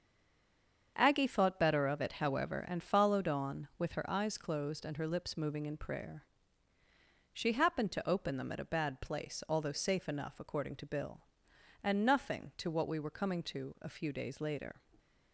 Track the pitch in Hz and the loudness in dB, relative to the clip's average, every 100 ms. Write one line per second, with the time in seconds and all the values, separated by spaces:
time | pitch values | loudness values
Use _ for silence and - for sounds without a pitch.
0 | _ _ _ _ _ _ _ _ _ - | _ _ _ _ _ _ _ _ _ 6
1 | 262 285 269 - 190 185 160 151 139 147 | 6 6 2 4 4 6 4 6 2 2
2 | 123 - 147 135 143 135 - 175 - 202 | -2 0 0 0 -2 -4 -2 -4 2 4
3 | 208 202 170 143 139 147 147 _ 170 - | 6 4 2 0 -2 -4 -10 _ -2 -2
4 | - 190 214 - - 151 143 156 156 147 | -2 -2 -2 -4 -4 -2 -2 -4 -6 -4
5 | 156 175 - - 151 151 151 151 - 139 | -2 -2 -4 -4 -2 -2 -4 -6 -6 -6
6 | - 156 _ _ _ _ _ _ _ _ | -6 -12 _ _ _ _ _ _ _ _
7 | _ _ _ - 233 233 339 311 208 - | _ _ _ 0 0 4 4 4 -2 -2
8 | - 190 - 135 127 110 139 165 147 131 | 0 0 0 -4 -4 -6 -2 0 -2 -4
9 | - 151 - - - 156 147 143 - 190 | -4 -4 -4 -10 -2 0 0 -2 0 0
10 | - 147 143 - - 151 139 143 143 147 | 0 -4 -6 -10 -4 -4 -4 -6 -4 -4
11 | 139 - _ _ _ - - - 202 202 | -4 -8 _ _ _ -20 -20 -4 0 4
12 | 226 277 - 139 143 - 175 160 - 160 | 6 4 2 -6 -6 -6 -2 0 0 -2
13 | 151 - 196 175 - 139 135 - - - | -4 -4 -2 -2 -4 -6 -8 -10 -12 -4
14 | 156 131 120 127 151 147 58 - _ - | -4 -2 -6 -4 -4 -4 -6 -12 _ -20
15 | _ _ _ | _ _ _